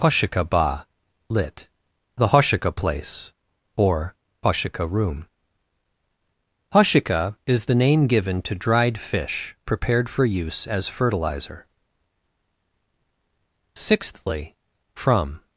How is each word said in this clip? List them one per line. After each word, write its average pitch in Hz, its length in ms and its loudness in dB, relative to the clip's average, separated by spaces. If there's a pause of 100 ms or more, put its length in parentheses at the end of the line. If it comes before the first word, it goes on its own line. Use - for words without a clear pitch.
Hoshika 110 420 0
ba: 78 440 0 (420)
lit., 101 380 -6 (500)
"the 113 120 2
hoshika 101 460 2
place" - 600 -6 (420)
or 90 400 0 (300)
"hoshika - 440 -2
room." 85 380 -2 (1400)
"Hoshika" 104 640 2 (100)
is 123 200 0
the 127 100 0
name 139 320 4
given 98 360 2
to - 120 -6
dried 113 420 0
fish - 600 -6 (100)
prepared 120 420 0
for - 160 0
use 90 440 -2
as 101 200 -2
fertilizer. 82 800 -4 (2000)
Sixthly, - 800 -4 (400)
From 80 460 0 (160)